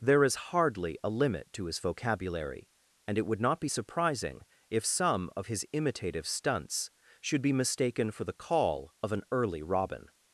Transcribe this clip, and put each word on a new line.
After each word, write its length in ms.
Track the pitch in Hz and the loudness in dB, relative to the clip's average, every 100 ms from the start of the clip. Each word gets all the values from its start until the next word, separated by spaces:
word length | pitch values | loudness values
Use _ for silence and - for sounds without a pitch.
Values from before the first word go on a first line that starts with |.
There 200 | 113 143 | 8 8
is 260 | 139 - - | 6 4 0
hardly 480 | 175 165 98 85 - | 2 2 2 -4 -2
a 80 | 104 | -2
limit 420 | 110 139 85 - | 2 2 0 -6
to 120 | - | -8
his 120 | 87 - | -6 -2
vocabulary, 920 | 90 82 120 104 92 85 71 65 - _ _ _ | -2 -2 -2 -2 -2 -4 -4 -8 -16 _ _ _
and 140 | - 104 | -2 -2
it 80 | 95 | 0
would 140 | 107 | 2
not 180 | 123 160 | 2 0
be 80 | |
surprising 760 | 147 - 110 - 170 120 85 64 - _ _ | -2 -4 -4 -2 0 0 -6 -8 -20 _ _
if 180 | 110 | -2
some 460 | - - 180 107 90 - | 0 0 2 2 -2 -6
of 100 | 98 | -4
his 180 | 110 - | -6 -2
imitative 560 | 151 151 - 92 80 - | -2 -2 -2 -4 -4 -4
stunts 640 | - 147 110 71 - - _ _ - | -2 0 -2 -2 -6 -6 _ _ -12
should 200 | - 147 | -2 0
be 120 | 139 | 2
mistaken 580 | 135 127 - 127 - 110 | 2 0 0 0 2 -2
for 140 | - | -2
the 160 | 107 - | -6 -8
call 520 | - 165 101 73 - _ | 0 2 2 0 -6 _
of 120 | 101 | -2
an 100 | 104 - | -2 -2
early 320 | 127 117 82 | 0 0 -2
robin. 480 | 78 92 95 60 - _ _ | 0 0 0 -4 -14 _ _